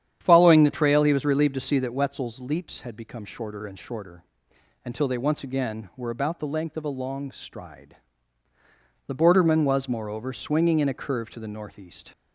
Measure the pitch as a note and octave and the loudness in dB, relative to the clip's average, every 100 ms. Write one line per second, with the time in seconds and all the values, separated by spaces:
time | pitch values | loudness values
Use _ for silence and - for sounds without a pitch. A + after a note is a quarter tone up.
0 | _ _ - E3+ F3 D#3 D3 - D3 D3 | _ _ 6 8 10 8 6 4 2 4
1 | D3 C#3 D3 C#3 D3 C3+ - C#3 B2 B2+ | 4 2 0 2 2 0 0 0 0 -2
2 | C#3 - A#2+ A#2 B2+ D#3+ E3+ - B2+ G#2+ | -4 -2 -8 -8 -6 -6 -6 -12 -12 -12
3 | A2 A#2 G#2 - G#2+ G#2 G#2 F#2+ - A#2 | -12 -12 -12 -8 -8 -8 -10 -12 -10 -10
4 | F#2 E2+ _ _ _ _ _ _ A#2+ A#2 | -10 -16 _ _ _ _ _ _ -12 -2
5 | C#3 B2 C3+ D3 C3+ C3+ B2 A2 G#2 - | -2 0 0 -2 -4 -4 -2 -6 -10 -8
6 | A#2+ A#2 C#3+ F3 D3 D#3 E3 D#3+ D3 C3 | -8 -4 -4 -4 -4 -4 -4 -6 -8 -6
7 | C3 C#3 C#3 - - G#2+ F2 C#2+ D2 - | -6 -6 -8 -12 -14 -14 -14 -18 -20 -20
8 | _ _ _ _ _ _ _ _ _ _ | _ _ _ _ _ _ _ _ _ _
9 | - C3 E3 F#3 E3 D#3+ C#3+ C3+ C3 A#2+ | -10 2 6 6 4 4 2 0 0 -4
10 | G#2+ G#2+ B2 B2+ - D3+ E3+ D#3+ C#3+ B2+ | -4 -6 -8 -8 -2 2 2 2 0 -4
11 | - B2 A2+ A#2 A2 G#2+ G#2 - F2+ - | -4 -4 -6 -10 -10 -10 -12 -16 -18 -18
12 | - _ _ | -20 _ _